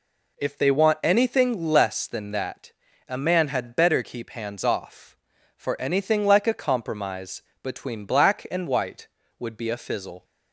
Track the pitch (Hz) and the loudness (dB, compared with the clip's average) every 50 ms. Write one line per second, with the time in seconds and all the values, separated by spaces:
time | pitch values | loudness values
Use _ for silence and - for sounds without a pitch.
0 | _ _ _ _ _ _ _ _ 143 139 - _ 143 139 135 139 156 156 156 - | _ _ _ _ _ _ _ _ -4 -4 -2 _ 2 2 4 6 4 4 4 2
1 | - 160 185 226 254 247 - 262 254 247 240 180 165 160 156 147 123 107 - - | 0 2 2 2 2 2 2 2 2 2 0 -2 -2 2 4 4 4 4 0 -8
2 | - - - 110 104 104 104 101 92 90 - _ - - _ _ _ _ _ _ | -10 -6 -6 -6 -6 -4 -4 -4 -4 -4 -8 _ -20 -20 _ _ _ _ _ _
3 | _ - 127 135 139 160 175 170 156 139 139 131 120 120 123 - 165 175 160 131 | _ -8 -6 -2 0 2 2 2 2 2 -2 -4 -4 -4 0 2 2 4 2 0
4 | 117 - - 123 113 - - 120 107 104 101 98 - 123 113 95 - - - - | -2 -4 -10 -10 -10 -10 -10 -8 -8 -8 -6 -2 0 0 0 0 -4 -12 -20 -20
5 | - - _ _ _ _ _ _ _ _ _ _ - 131 123 - 127 139 175 196 | -20 -20 _ _ _ _ _ _ _ _ _ _ -4 -4 -4 -2 -2 -2 -2 -2
6 | 196 - 220 208 208 202 202 208 202 233 - - - - 135 120 - - 110 104 | 0 0 0 0 6 6 6 6 4 0 -4 -2 0 0 0 0 0 -6 -6 -4
7 | 101 98 95 95 95 92 - - _ _ _ _ _ 131 123 - - 135 117 107 | -4 -6 -6 -8 -10 -12 -14 -16 _ _ _ _ _ -10 -10 -8 -8 -8 -8 -8
8 | 104 101 123 139 156 190 208 - - - 180 185 180 151 131 113 98 95 - - | -6 0 2 4 4 4 2 0 -8 -8 -8 -6 -2 0 0 0 0 -2 -8 -16
9 | - _ _ _ _ _ _ _ 123 117 110 107 117 110 113 120 - - 117 101 | -20 _ _ _ _ _ _ _ -8 -8 -6 -4 -4 -4 -4 -6 -6 -6 -6 -6
10 | 95 95 87 90 _ _ _ _ _ _ | -6 -10 -14 -14 _ _ _ _ _ _